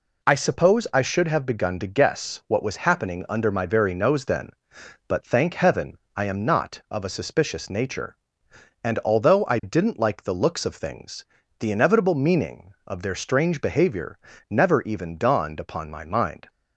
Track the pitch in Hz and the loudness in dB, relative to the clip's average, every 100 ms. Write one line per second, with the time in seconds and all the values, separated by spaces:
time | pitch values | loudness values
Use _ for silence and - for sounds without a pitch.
0 | _ _ - 143 - - 175 226 - 131 | _ _ 0 2 0 4 4 4 2 0
1 | 123 - 170 151 127 107 92 90 98 104 | 2 0 2 0 -2 -2 -2 -2 -4 4
2 | 131 - - - _ 110 104 - 170 175 | 4 4 -12 -12 _ 0 0 -2 0 0
3 | 98 87 - 110 110 98 90 110 101 90 | -2 -6 -4 0 0 0 0 2 2 2
4 | 110 147 - 82 - _ _ - - - | 0 0 -2 -4 -4 _ _ -20 -20 -20
5 | _ 90 _ 120 170 - 180 107 69 - | _ -4 _ 0 0 2 2 2 -6 -14
6 | _ - 101 98 113 147 - - _ 107 | _ -6 -4 -2 0 0 -2 -14 _ -8
7 | 95 - 92 - 151 80 - 101 131 - | -6 -8 -2 -2 -2 -4 -6 -6 -4 -6
8 | - _ _ _ _ - _ _ 120 110 | -10 _ _ _ _ -20 _ _ -4 -2
9 | - 110 127 196 - 120 101 156 220 - | 0 4 6 4 2 -2 0 0 0 0
10 | 110 - - 90 143 170 95 - 73 57 | -2 -2 -6 0 0 0 -8 -6 -10 -10
11 | - - _ _ _ _ 110 104 151 226 | -16 -18 _ _ _ _ -4 2 4 4
12 | 185 156 143 180 78 58 87 _ - 95 | 2 2 2 2 0 -8 -20 _ -12 -8
13 | 98 90 - 131 170 156 101 123 180 98 | -6 -6 0 0 0 -2 -2 2 0 0
14 | 71 - - - _ 107 180 139 - 101 | -10 -14 -20 -20 _ 2 4 2 0 -6
15 | 85 82 117 131 78 76 76 - 78 78 | -6 -2 2 2 -2 -8 -8 -8 -10 -12
16 | 78 107 90 - - _ _ | -4 -2 -2 -6 -20 _ _